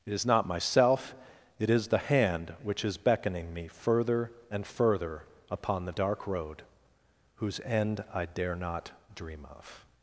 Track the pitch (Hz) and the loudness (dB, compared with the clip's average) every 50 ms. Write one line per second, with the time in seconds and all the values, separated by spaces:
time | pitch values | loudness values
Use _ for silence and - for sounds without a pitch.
0 | _ 104 104 98 - 123 117 113 98 95 87 87 - - - 139 123 123 131 135 | _ -6 -4 -2 2 4 4 4 4 0 -4 -4 -4 4 6 6 6 6 6 2
1 | - - - - - - - - _ _ _ - 107 107 117 117 107 - 110 98 | 0 -12 -16 -18 -20 -20 -20 -20 _ _ _ -2 2 4 4 2 4 2 0 0
2 | - - 147 139 113 92 87 82 82 82 85 - - 104 101 - - 107 92 - | 2 2 4 4 4 4 2 -2 -6 -8 -12 -8 -6 -6 -4 -2 -2 -4 -4 2
3 | - 123 113 - - 101 92 87 82 82 82 85 85 82 - - - 123 117 117 | 4 4 4 4 0 -4 -4 -4 -6 -8 -8 -8 -10 -10 -14 -4 0 2 2 4
4 | 117 117 120 117 120 113 - - - - 104 101 101 - - - 120 113 104 92 | 2 2 0 -2 -2 -6 -10 -20 -14 -8 -6 -6 -6 -8 0 2 4 4 4 2
5 | 85 80 78 78 - - - - _ _ - - - - 101 92 90 90 82 - | -2 -6 -8 -12 -14 -20 -20 -20 _ _ -10 -6 -2 -2 -2 -2 -4 -6 -2 0
6 | 95 98 104 - - 101 95 87 80 76 78 - - - _ _ _ _ _ _ | 0 0 0 -2 -4 -4 -4 -4 -4 -6 -10 -14 -18 -20 _ _ _ _ _ _
7 | _ _ _ _ _ _ _ - 113 104 95 - - - 113 110 107 107 107 104 | _ _ _ _ _ _ _ -6 -6 -6 -6 -6 -6 -2 0 0 2 0 -2 -4
8 | 101 - - 95 87 85 85 90 90 90 87 87 90 87 85 85 - - - - | -8 -6 -6 -6 -6 -4 -4 -4 -2 -2 -2 -4 -4 -4 -6 -6 -8 -10 -20 -20
9 | _ _ - - 90 80 78 76 71 69 76 - - - - - - _ _ _ | _ _ -14 -12 -12 -12 -10 -12 -14 -16 -18 -18 -18 -20 -20 -20 -20 _ _ _